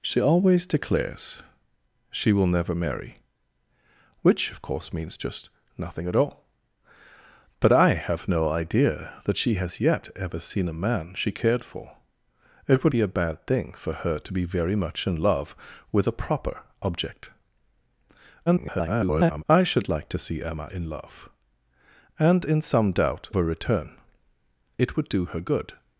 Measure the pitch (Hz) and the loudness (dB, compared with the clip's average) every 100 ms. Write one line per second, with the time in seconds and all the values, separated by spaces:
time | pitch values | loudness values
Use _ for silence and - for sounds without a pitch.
0 | - 127 117 175 190 180 - 147 - 82 | -2 0 4 4 4 4 2 -2 0 0
1 | - - - - - _ _ _ _ _ | 0 -8 -10 -10 -16 _ _ _ _ _
2 | _ - 110 101 92 87 85 85 85 57 | _ -2 2 4 4 2 0 -2 -2 -4
3 | - - _ _ _ _ _ _ _ _ | -10 -18 _ _ _ _ _ _ _ _
4 | _ _ - - - - - 69 - 82 | _ _ 2 2 -2 -8 -6 -6 -4 -6
5 | 82 - - - - _ _ - 87 87 | -8 -8 -8 -8 -16 _ _ -10 -10 -6
6 | 87 104 143 - _ _ _ _ _ - | -2 0 0 -4 _ _ _ _ _ -20
7 | - - - _ _ _ 110 123 175 85 | -20 -20 -20 _ _ _ 4 6 6 2
8 | - 85 - 85 78 82 82 - - 76 | -2 -4 0 0 2 0 0 2 2 0
9 | - - - 98 127 95 90 - 127 123 | -10 -6 -4 0 0 0 -2 0 0 0
10 | - - 92 90 - 104 90 80 101 113 | -6 -8 -6 -6 -4 -2 -2 -2 -2 -2
11 | 82 90 - - 113 123 - - - - | -4 -4 -4 0 0 0 -4 -14 -14 -20
12 | _ _ _ _ _ _ - 135 160 120 | _ _ _ _ _ _ 2 4 4 2
13 | 101 92 82 78 - 127 - - - 78 | 2 0 -2 -4 -2 -2 -2 -8 -8 -4
14 | 87 76 - 92 87 90 85 104 82 - | -2 -4 -4 -4 -2 0 0 0 -2 -4
15 | - 82 95 76 73 - - - _ 104 | -4 0 2 0 -4 -14 -20 -20 _ 0
16 | 98 - - 151 - - - _ 98 82 | 0 -2 -4 -4 -4 -10 -18 _ -4 -4
17 | 71 - - _ _ _ _ _ _ _ | -8 -10 -20 _ _ _ _ _ _ _
18 | _ _ - _ 170 175 - - 82 113 | _ _ -20 _ 0 0 0 -4 0 0
19 | - 156 170 151 - 165 180 - - 78 | 2 4 2 2 4 4 4 0 0 -4
20 | - 87 - 80 82 78 76 90 80 76 | -4 -8 -4 -6 -4 -8 -8 -8 -6 -8
21 | - - - _ _ _ _ _ _ _ | -12 -20 -20 _ _ _ _ _ _ _
22 | _ - 160 180 160 156 - 127 104 87 | _ 2 4 4 2 0 2 2 4 4
23 | 73 67 - 95 82 82 - 104 69 - | 2 0 -2 0 0 -2 0 -2 -2 -18
24 | _ _ _ _ _ _ _ - 127 - | _ _ _ _ _ _ _ -4 -2 -2
25 | 147 98 87 85 90 - - - _ | -2 -2 -2 -6 -4 -4 -4 -18 _